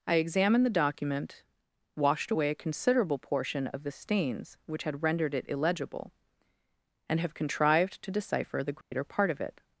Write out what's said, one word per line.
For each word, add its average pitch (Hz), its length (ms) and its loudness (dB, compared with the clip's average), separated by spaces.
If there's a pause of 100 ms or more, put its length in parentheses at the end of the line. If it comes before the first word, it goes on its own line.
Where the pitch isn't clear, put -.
I 175 80 4
examined 190 500 4
the 208 140 2
document, 143 640 0 (520)
washed 151 360 2
away 156 180 2
a 151 60 -2
considerable 165 640 0
portion 135 480 -4
of 143 160 -8
the 147 80 -6
stains 160 760 -4
which 156 180 -8
had 147 200 -4
rendered 160 320 0
it - 120 -4
illegible, 147 640 -4 (960)
and 160 120 0
have 160 140 -4
contrived 156 680 2
to - 100 -8
decipher 139 520 -4
the 147 80 -4
greater - 320 -8
part 196 260 0
of 143 100 -4
it." - 220 -6 (200)